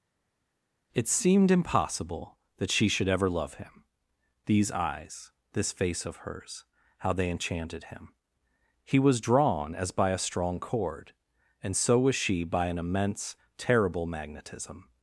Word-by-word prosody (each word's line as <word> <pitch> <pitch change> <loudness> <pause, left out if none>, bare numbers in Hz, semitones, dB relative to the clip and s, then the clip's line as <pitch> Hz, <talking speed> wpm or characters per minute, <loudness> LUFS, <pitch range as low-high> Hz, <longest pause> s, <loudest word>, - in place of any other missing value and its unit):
It - - -1
seemed 190 0 +6
impossible 180 -2 -1 0.2
that - - -4
she 105 - +4
should 100 0 +1
ever 95 0 +2
love 85 -2 -4
him. - - -18 0.6
These 105 -1 +3
eyes, - - -6 0.2
this - - -1
face 90 -3 -3
of - - -9
hers - - -12 0.3
how 95 -1 -1
they 90 -1 -1
enchanted 85 -1 -5
him! - - -17 0.7
He 135 - +3
was 135 -5 +4
drawn 115 - +2
as 90 +1 -4
by 95 -1 +1
a 95 - 0
strong 90 -1 -2
cord, - - -5 0.5
and 95 -2 -2
so 120 -1 +5
was 130 +2 +4
she 95 -8 0
by 85 +1 -1
an 85 0 -4
immense, 95 +4 -3 0.2
terrible 95 -9 +2
magnetism. 75 -6 -11
95 Hz, 145 wpm, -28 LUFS, 85-115 Hz, 0.7 s, seemed